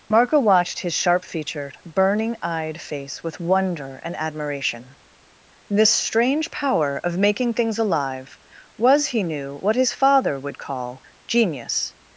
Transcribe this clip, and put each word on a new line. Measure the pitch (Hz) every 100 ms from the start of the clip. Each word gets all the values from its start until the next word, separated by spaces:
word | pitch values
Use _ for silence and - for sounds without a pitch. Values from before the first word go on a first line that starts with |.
| _
Marco | 214 240 302
watched | 226 185 180 -
his | 180
sharp | - 180 180
featured, | - 165 147 151 143 -
burning | 170 175 190 214 226 233
eyed | 175 165 160 156
face | - 143 139 -
with | 165 -
wonder | 170 190 190 165 135 135
and | 165
admiration. | 175 160 151 147 143 135 117 127 - _ _ _ _ _ _ _
This | 202 220
strange | - - 226 247 294 311
power | - 285 202 143 139
of | 175 175
making | 202 208 240
things | 226 226 214
alive | 214 160 139 131 131 - _ - - -
was, | 240 294
he | 285 233
knew, | 175 147 139 139
what | 196
his | 233 254
father | - 269 277 190 139
would | 139 147
call | - 131 123 131 - - -
"genius." | 233 208 139 113 - - - _